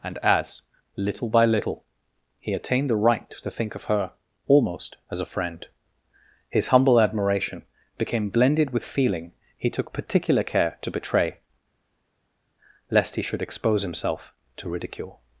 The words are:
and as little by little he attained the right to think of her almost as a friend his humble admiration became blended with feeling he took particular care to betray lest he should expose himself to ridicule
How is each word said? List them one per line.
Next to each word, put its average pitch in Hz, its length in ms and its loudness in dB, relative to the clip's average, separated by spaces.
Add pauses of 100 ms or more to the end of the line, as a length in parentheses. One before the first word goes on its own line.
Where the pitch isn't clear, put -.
and 92 160 -8
as 92 440 0 (320)
little 104 340 -4
by 117 160 6
little 110 380 0 (560)
he 104 140 -4
attained 127 360 -2
the 113 60 2
right 110 340 2
to - 200 -10
think 110 260 -6
of - 100 -12
her 101 260 -2 (360)
almost 120 500 2 (140)
as 90 80 -4
a 90 60 -2
friend 85 400 -8 (840)
his - 180 0
humble 127 320 6
admiration 101 640 0 (360)
became 107 320 -2
blended 135 420 2
with 120 120 -2
feeling 92 480 -2 (240)
he 120 140 -2
took - 220 -4
particular 143 500 0
care 87 400 0
to - 80 -6
betray 85 480 -2 (1500)
lest 107 260 2
he 104 60 -2
should - 200 -4
expose 107 400 0
himself 87 520 -4 (220)
to 95 120 -8
ridicule 87 520 -8 (200)